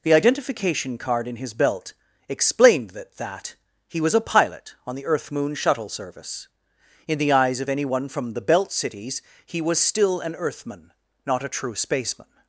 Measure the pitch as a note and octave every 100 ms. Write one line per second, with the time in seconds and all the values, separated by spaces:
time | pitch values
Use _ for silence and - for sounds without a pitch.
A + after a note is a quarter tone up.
0 | D#3+ D#3+ G#3+ C4+ B3+ B3 F#3+ - C3+ A#2
1 | - A#2+ A#2+ A2+ B2+ A2 C#3 G2 - _
2 | _ _ - C#3+ - - B3 D#3+ G#2 G2
3 | - - G#2+ F#2+ - - _ _ _ E3
4 | D#3+ A3 A3 G#3+ A2 E2+ - - - C3
5 | C#3 D3+ - C#3+ C#3+ D3 F3 B2+ G#2 -
6 | F#2 E2 D#2 - - _ _ _ _ _
7 | - D3+ D3 C3+ C3 B2+ C3+ C#3 C#3 B2+
8 | C3+ D3+ B2 A2 G#2 E3+ G3 - C3 G2+
9 | A#2 - _ _ _ E3+ D#3+ E3 - A3
10 | G3 F3+ E3 E3 E3 - B2 G2 D#2 _
11 | _ _ - B2+ C3+ - B2+ G#2 - C#3
12 | A#2 - - _